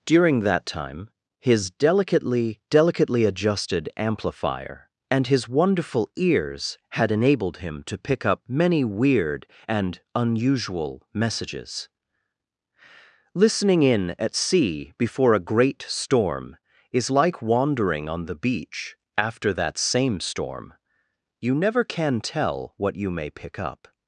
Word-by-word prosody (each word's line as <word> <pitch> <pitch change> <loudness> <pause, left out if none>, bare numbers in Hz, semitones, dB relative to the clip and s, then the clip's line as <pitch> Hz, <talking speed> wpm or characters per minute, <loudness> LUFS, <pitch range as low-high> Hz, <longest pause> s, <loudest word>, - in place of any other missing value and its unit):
During 160 -6 +5
that 105 -1 +1
time 75 +8 -8 0.3
his 110 -8 +2
delicately 125 - +2
delicately 155 -6 +4
adjusted 100 0 -1
amplifier 110 0 -5 0.2
and 130 0 +2
his 135 -5 +2
wonderful 170 +7 +1
ears 75 - 0
had 115 -1 +1
enabled 110 -4 +2
him 80 -5 -10
to - - -7
pick - - -3
up - - +2
many 160 +3 +2
weird 105 - +1 0.2
and 100 -6 -2
unusual 115 - -1
messages. 110 0 -4 1.4
Listening 195 -3 +4
in 100 -10 +3
at - - -3
sea 75 -4 +1
before 120 +1 +3
a 105 - +4
great 120 +9 +1
storm 65 -2 -1 0.3
is 125 0 0
like 145 +7 +3
wandering 110 - +1
on 85 +1 -5
the - - -7
beach 120 +12 -4 0.2
after - - 0
that - - -3
same 125 -6 +2
storm; - - -6 0.7
you 125 +3 0
never 215 - +2
can 150 - -2
tell - - -3
what - - -2
you 100 0 -4
may 80 -4 -5
pick - - -15
up. - - -8
115 Hz, 125 wpm, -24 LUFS, 95-140 Hz, 1.4 s, During